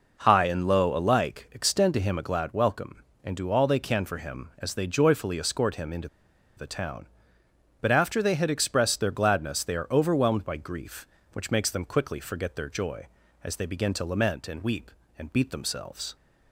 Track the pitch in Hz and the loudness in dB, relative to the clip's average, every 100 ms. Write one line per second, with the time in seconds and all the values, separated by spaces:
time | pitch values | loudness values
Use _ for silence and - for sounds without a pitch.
0 | _ _ 117 98 87 87 90 95 90 73 | _ _ 6 6 6 0 4 4 4 2
1 | 90 123 78 - - - - - 196 139 | 2 2 2 -6 -20 -4 -2 2 2 2
2 | 95 87 78 90 78 98 117 - - - | 0 -2 -2 -4 -2 2 0 0 -14 -14
3 | _ _ 101 92 90 110 139 135 - 110 | _ _ -8 -6 0 2 4 2 0 -2
4 | 92 82 76 64 - - - - 92 135 | -2 -6 -8 -10 -14 -10 -8 -4 -2 4
5 | 156 151 98 87 - - 113 - 78 85 | 4 4 0 -2 -4 0 -2 -2 -6 -6
6 | 78 _ _ _ _ _ 76 - 87 60 | -8 _ _ _ _ _ -12 -6 -6 -8
7 | - _ _ _ _ _ _ _ 113 127 | -16 _ _ _ _ _ _ _ 2 4
8 | 170 226 202 147 170 143 - 131 113 - | 4 0 0 2 0 0 0 2 2 0
9 | 104 95 104 98 76 71 - 85 - 135 | -2 2 4 4 0 -6 -4 -4 2 2
10 | 160 156 120 110 92 80 73 87 - - | 4 2 2 2 -2 -8 -6 -10 -10 -16
11 | - _ _ - - 110 - 95 85 143 | -18 _ _ -10 -2 0 0 -4 0 -2
12 | - 76 - 92 87 - 73 - 90 62 | -2 -10 -8 -6 -4 -4 -6 -4 -4 -6
13 | - _ _ _ 87 - 90 90 104 92 | -14 _ _ _ -10 -8 -8 -2 0 0
14 | 87 92 110 73 - 80 110 98 - _ | -2 0 0 0 -8 -6 -4 -4 -8 _
15 | _ - 78 123 131 76 - 64 - - | _ -14 -2 0 0 -2 -6 -6 -10 -12
16 | - - _ _ _ | -12 -12 _ _ _